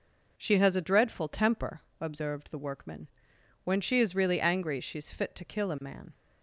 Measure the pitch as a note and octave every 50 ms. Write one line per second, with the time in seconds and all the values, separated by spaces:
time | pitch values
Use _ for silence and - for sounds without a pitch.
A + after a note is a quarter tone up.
0 | _ _ _ _ _ _ _ _ - - G#3 F#3 G3 G3 F3 F#3 D#3+ - F#3+ G#3
1 | B3 A3+ - - E3 D3+ - - G#3+ A3+ A#3 - - - - D3+ _ _ _ _
2 | E3 D#3+ D3+ - D#3 D3 D3 C#3+ - - - C#3 D3 C#3+ C#3 - - - D#3 D#3
3 | D#3 - _ _ _ _ _ _ _ _ _ _ _ F3+ F#3+ G3 F#3 - B3+ B3+
4 | A#3+ F#3 F3 F#3+ F#3+ F3+ F3+ D#3 - E3+ F3+ F#3 F3 D#3+ C#3+ B2+ - - - D#3
5 | C#3+ - - - G#3 - - - F3 - - G#3+ G#3 F#3+ D#3 C#3 C3+ C#3 - -
6 | - - C#3+ _ _ _ _ _